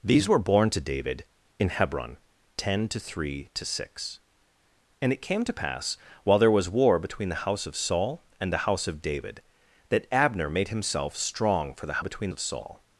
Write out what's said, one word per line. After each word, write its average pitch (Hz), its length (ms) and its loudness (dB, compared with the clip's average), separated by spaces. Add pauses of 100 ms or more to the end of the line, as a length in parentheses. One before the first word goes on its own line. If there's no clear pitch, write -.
These 285 240 4
were 202 120 6
born 104 320 6
to 92 100 -2
David 65 440 -6 (340)
in 95 100 2
Hebron. 69 480 -2 (400)
Ten 104 320 -2
to - 100 -6
three 71 540 -6
to - 120 -8
six - 540 -8 (800)
And 131 120 2
it - 80 -4
came 214 240 -2
to - 80 -4
pass, 67 440 -6 (260)
while 101 140 6
there 113 140 8
was 95 180 4
war 110 280 4
between 92 300 -4
the 82 180 -4
house 101 200 -2
of 76 100 -10
Saul 101 480 -2 (160)
and 92 120 -2
the 80 120 -2
house 98 240 0
of 76 140 -6
David, - 400 -6 (480)
that - 220 2
Abner 120 380 2
made 92 200 0
himself 82 460 -4
strong 90 580 0
for - 120 -12
the 73 160 -4
between 92 320 -6
of 73 80 -10
Saul. - 420 -10 (180)